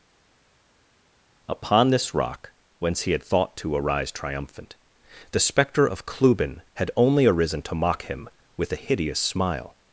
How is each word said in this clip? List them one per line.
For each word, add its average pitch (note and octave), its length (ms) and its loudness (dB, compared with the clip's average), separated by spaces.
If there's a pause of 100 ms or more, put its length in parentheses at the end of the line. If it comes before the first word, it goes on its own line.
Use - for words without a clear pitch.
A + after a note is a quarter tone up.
(1500)
Upon A#2+ 420 2
this - 240 0
rock, C2 380 -4 (280)
whence E2+ 220 -2
he F2+ 100 -2
had D2+ 120 0
thought F#2 340 0
to D2+ 180 -4
arise C#2+ 360 -2
triumphant, - 640 -10 (560)
the D#3+ 80 0
spectre - 460 2
of - 200 -6
Clubin F#2+ 560 2 (120)
had F#2 220 -4
only C3+ 300 4
arisen E2 380 2
to - 120 -8
mock E2 280 -2
him C#2 260 -10 (260)
with E2 160 -4
a F2+ 40 -2
hideous D#2+ 440 -4
smile. F2+ 560 -4 (160)